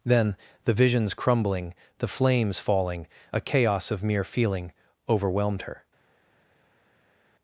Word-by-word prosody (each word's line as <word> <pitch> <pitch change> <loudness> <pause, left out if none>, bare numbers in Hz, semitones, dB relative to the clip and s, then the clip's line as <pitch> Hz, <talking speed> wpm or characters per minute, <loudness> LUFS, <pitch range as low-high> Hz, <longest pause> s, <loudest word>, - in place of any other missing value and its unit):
Then, 115 -4 +3 0.3
the 115 - +3
visions 120 -3 +3
crumbling, 100 -8 0 0.3
the - - -2
flames 125 -7 +2
falling, 90 -4 -1 0.3
a - - 0
chaos 110 -8 +2
of 105 -2 -4
mere 105 -2 0
feeling 95 -5 -2 0.4
overwhelmed 100 -2 0
her. - - -12
105 Hz, 115 wpm, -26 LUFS, 95-120 Hz, 0.4 s, Then